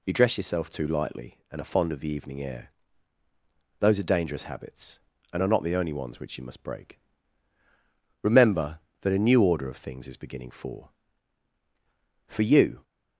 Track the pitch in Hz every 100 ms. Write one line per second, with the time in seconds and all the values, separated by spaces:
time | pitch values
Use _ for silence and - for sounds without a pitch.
0 | - 87 120 - - 85 80 - 76 78
1 | 76 - 60 _ _ 76 - 95 85 73
2 | 78 73 69 69 69 60 - _ _ _
3 | _ _ _ _ _ _ _ _ 107 101
4 | 90 90 80 71 - 67 - - - -
5 | _ _ _ 87 95 107 82 90 85 71
6 | 64 58 60 - 64 - - 53 - -
7 | _ _ _ _ _ _ _ _ _ _
8 | _ _ 107 123 117 82 76 78 _ _
9 | 98 95 110 127 95 78 65 64 - 65
10 | 65 62 64 65 64 - 65 53 - _
11 | _ _ _ _ _ _ _ _ _ _
12 | _ _ _ - 110 147 95 62 _ _
13 | _